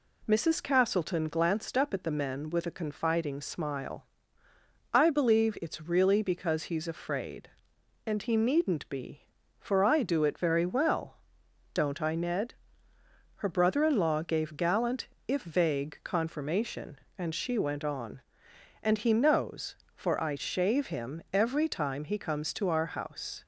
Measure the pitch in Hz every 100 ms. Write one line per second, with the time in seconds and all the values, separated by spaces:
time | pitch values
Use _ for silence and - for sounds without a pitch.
0 | _ _ - 220 320 320 - 269 233 190
1 | 160 170 156 165 170 214 - 254 285 190
2 | 170 151 139 135 151 170 170 - 156 -
3 | 160 165 151 139 - - 151 139 135 78
4 | _ _ _ _ _ _ _ _ _ 240
5 | 330 294 247 220 220 - 160 - 160 175
6 | 190 202 196 175 175 156 - 160 165 160
7 | - 139 87 69 - _ _ _ _ _
8 | - 214 - 220 233 311 339 156 - 135
9 | - 139 _ _ _ _ - 190 202 302
10 | 196 165 151 - 170 165 180 240 320 127
11 | - - _ _ _ _ _ - 147 143
12 | 156 165 170 180 240 - _ _ _ _
13 | _ - _ - 202 180 175 285 311 262
14 | 165 151 165 160 156 147 170 202 240 254
15 | - _ - 277 170 180 165 143 147 -
16 | - 175 165 - 139 180 233 - - -
17 | _ - 170 160 - 247 143 147 151 139
18 | 113 131 _ _ - - - _ 220 214
19 | 233 220 285 202 113 - - - _ _
20 | 180 - 160 143 - - 180 262 269 143
21 | 117 160 - 196 233 277 311 - 143 135
22 | 151 202 - 151 151 - 190 160 160 -
23 | - - - -